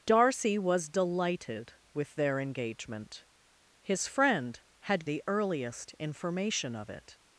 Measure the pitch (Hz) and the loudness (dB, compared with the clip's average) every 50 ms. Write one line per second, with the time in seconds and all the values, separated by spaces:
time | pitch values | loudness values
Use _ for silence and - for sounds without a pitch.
0 | _ - 220 226 240 254 262 - - 220 202 208 190 180 180 185 160 151 - 196 | _ 6 6 8 8 6 4 2 0 2 2 2 2 2 2 2 0 0 0 2
1 | 185 175 175 180 180 175 180 175 - - 113 107 120 - - - _ _ _ 147 | 2 2 2 0 0 0 0 -2 -4 -8 -8 -8 -8 -12 -18 -20 _ _ _ -4
2 | 143 - - - 147 143 135 135 135 139 127 135 120 113 110 - - - 113 107 | -4 -4 0 0 2 2 2 0 -2 -4 -4 -4 -4 -4 -6 -8 -10 -10 -10 -10
3 | 107 - - - - _ _ _ _ _ _ _ _ _ _ _ _ - 196 180 | -10 -12 -16 -20 -20 _ _ _ _ _ _ _ _ _ _ _ _ -4 -2 -2
4 | - - - - 269 277 226 156 123 123 113 - _ _ _ _ - - 202 180 | -2 -4 2 2 4 4 4 2 -2 -4 -8 -12 _ _ _ _ -2 -2 -2 0
5 | 160 151 147 151 - - 196 208 208 190 175 143 123 120 113 - - - - - | 0 -4 -4 -4 -2 -2 0 0 0 0 0 -2 -4 -4 -6 -10 -14 -16 -10 -8
6 | 156 151 143 - - 175 175 185 196 214 208 - - 127 117 110 107 - 92 - | -8 -8 -6 -4 -4 -4 -2 -2 -2 -2 -2 -2 -4 -4 -6 -6 -8 -10 -12 -14
7 | - - - _ _ _ _ | -14 -18 -20 _ _ _ _